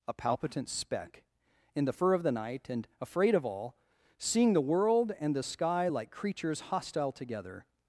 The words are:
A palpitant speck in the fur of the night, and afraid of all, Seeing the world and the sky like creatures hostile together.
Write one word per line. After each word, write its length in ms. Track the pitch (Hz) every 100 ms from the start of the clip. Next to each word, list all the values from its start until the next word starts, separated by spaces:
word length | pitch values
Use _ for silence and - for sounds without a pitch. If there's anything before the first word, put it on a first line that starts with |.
| -
A 60 |
palpitant 540 | - 123 127 160 - -
speck 560 | - - 104 85 - _ _ _ _ _
in 100 | 151
the 80 | 139
fur 220 | - 180
of 100 | 185
the 80 | 165
night, 380 | 117 110 131 -
and 180 | 120 107 _
afraid 340 | - 170 202
of 100 | 202
all, 300 | 123 98 120 _ _ _ _ _
Seeing 320 | - 226 240
the 80 | 180
world 520 | 135 170 214 233 233 202
and 120 | 151
the 120 | 139
sky 460 | - - 165 175 180
like 220 | 135 110
creatures 520 | - 202 - 165 151
hostile 500 | - 185 - 160 143
together. 540 | - 123 110 92 95 _ _